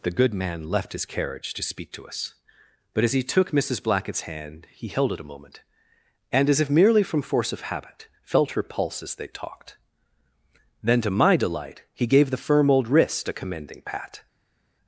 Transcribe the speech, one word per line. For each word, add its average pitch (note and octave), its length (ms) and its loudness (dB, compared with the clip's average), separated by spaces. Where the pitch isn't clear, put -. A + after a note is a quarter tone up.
The F2+ 80 -2
good A#2+ 220 2
man F2 360 -4
left F#2+ 240 0
his F2 120 -6
carriage C2+ 480 -6
to - 80 -8
speak - 300 -10
to - 160 -16
us, - 260 -12
but A2 80 4
as A2+ 100 2
he C3 80 2
took F3+ 320 2
Missus C3+ 260 0
Blackett's G2 420 -2
hand D#2 520 -10
he - 160 -12
held C3 240 0
it E2 80 -6
a D2 100 -12
moment, C#2+ 300 -16
and, C3+ 180 4
as C#3+ 120 4
if C#3 80 0
merely G3+ 340 6
from D#3 180 -2
force B2 300 -2
of - 100 -8
habit, - 460 -10
felt D3 280 0
her G#2 120 -2
pulse - 400 -4
as - 120 -10
they D2+ 120 -8
talked; - 480 -14
then A#2 200 2
to G#2+ 80 0
my D3+ 260 4
delight E2 460 -4
he A#2+ 140 -2
gave C3+ 220 6
the B2 140 -4
firm D3 260 4
old C3+ 180 4
wrist C3+ 400 2
a - 60 -6
commending D2+ 480 -8
pat. - 400 -10